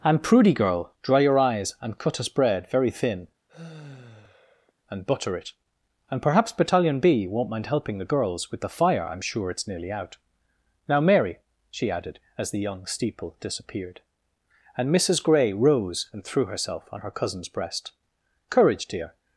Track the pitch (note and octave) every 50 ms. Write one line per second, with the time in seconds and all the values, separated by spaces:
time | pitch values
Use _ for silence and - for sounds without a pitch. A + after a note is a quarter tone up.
0 | - D#3 D#3 D#3 - - A3+ B3 A3+ G3+ C#3+ - G#2+ F#2+ F2+ F2 E2 - _ _
1 | - - B2+ C#3 C#3+ C#3+ C#3 C3+ C3 B2+ A#2 G#2 F#2+ - - _ - A2+ G#2+ _
2 | - D#3+ - - A#2+ - _ - C3 A#2+ G2 F2+ F2 _ - C3 C3 A#2 - -
3 | - B2 G2+ F2+ F2+ _ _ _ _ _ _ E3 E3 E3 D#3+ D#3 D3+ C#3+ C3+ C3
4 | B2 A#2+ A2 G#2+ G#2 - _ _ _ _ _ _ _ _ _ _ _ _ G#2 G2
5 | F#2+ - C#3 - - - F#2 E2+ - - _ _ _ _ _ _ _ _ _ _
6 | _ _ C3+ B2+ - D3+ D3 G#3 A3+ - - - E3+ - F#3+ F3+ F3+ D#3 C#3 C3+
7 | B2+ F3+ D#3 A2+ G2 F2+ G2+ A#2 B2 G#2+ A2 A2 A2+ A2+ C#3+ D3+ - - G#2+ G2
8 | F#2+ - D3 C#3+ A#2+ F#2+ F2 E2+ - - - - - G2 - - E3 F3+ E3 G2+
9 | E2 E2 E2 F#2 - - - A#2 G2 F2+ F2+ - - A2 F#2+ E2+ E2+ F#2 G#2 G#2
10 | F#2 - - _ _ _ _ _ _ _ _ _ _ _ _ _ _ - C#3+ D3
11 | D3+ F3+ G3+ F3 A2+ F2+ E2+ _ _ _ _ _ _ _ - - C3 G#2+ F2 F2
12 | - - - - _ _ _ - A2 - - G#2 G2+ G2+ G2 F#2 F#2 - - -
13 | B2 A2 - - - E2 - _ - G2+ - - - - - G#2+ F2+ F2+ F2+ -
14 | _ _ _ _ _ _ _ _ _ _ _ _ _ _ _ - B2+ C3+ E3 F3+
15 | - - F3+ - - D#3+ D#3 D3+ B2+ G#2+ F#2+ G2+ A#2+ D3+ D3 B2 G2+ F2+ E2+ -
16 | - _ - G#2 - - - C#3 B2 F#2+ G2+ - - - F2 D#2+ _ - - G#2
17 | - G2+ _ - - G#2 F#2 F#2 E2 - _ G#2 F2+ - - - _ - _ _
18 | _ _ _ _ _ _ _ _ _ _ - B3+ A3 D3 G#2 - - - - F2+
19 | E2 E2 _ _ _ _ _